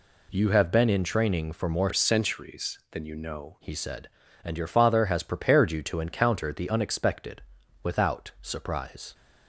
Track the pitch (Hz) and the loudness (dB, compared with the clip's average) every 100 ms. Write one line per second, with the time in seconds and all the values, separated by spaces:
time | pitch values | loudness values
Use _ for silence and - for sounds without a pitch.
0 | _ _ - 95 104 104 90 113 120 101 | _ _ -8 -2 4 4 4 4 4 2
1 | 90 110 110 87 80 78 87 82 95 - | 2 0 2 0 -2 -4 -2 0 0 0
2 | - 110 107 - - - - - _ - | 2 2 0 -6 -12 -12 -12 -12 _ -10
3 | 78 78 80 76 73 - - 76 - 60 | -8 -8 -8 -8 -12 -14 -10 -8 -8 -10
4 | - _ _ _ 87 82 80 117 117 113 | -14 _ _ _ -8 -6 0 4 6 4
5 | 101 85 - 87 - 147 95 80 73 82 | 2 0 -2 -4 4 6 4 0 -4 -4
6 | 82 - 120 107 76 76 87 113 104 - | -4 0 0 2 -4 -6 -2 -2 -2 0
7 | 104 - - - - - _ _ 90 87 | -2 -2 -12 -14 -20 -20 _ _ -4 2
8 | 90 - - - - 71 - 76 64 - | 2 0 -12 -18 -10 -8 -6 -6 -6 -16
9 | - - _ _ | -20 -20 _ _